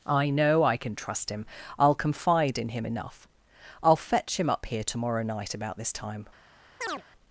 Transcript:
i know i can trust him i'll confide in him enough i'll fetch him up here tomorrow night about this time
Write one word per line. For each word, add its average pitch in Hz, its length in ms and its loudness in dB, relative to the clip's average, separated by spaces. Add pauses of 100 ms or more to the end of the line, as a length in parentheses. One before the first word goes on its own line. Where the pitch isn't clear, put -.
i 143 240 2
know 151 340 4
i 120 140 4
can 110 180 -6
trust - 340 -6
him 107 160 -6 (320)
i'll 143 180 6
confide 151 600 2
in 113 120 -4
him 117 160 -6
enough - 440 -8 (540)
i'll 160 120 8
fetch - 440 -2
him 170 100 0
up - 180 -2
here 110 160 -4
tomorrow 117 400 -2
night 107 300 -6
about 107 240 -6
this 113 140 -6
time 107 340 -8 (1040)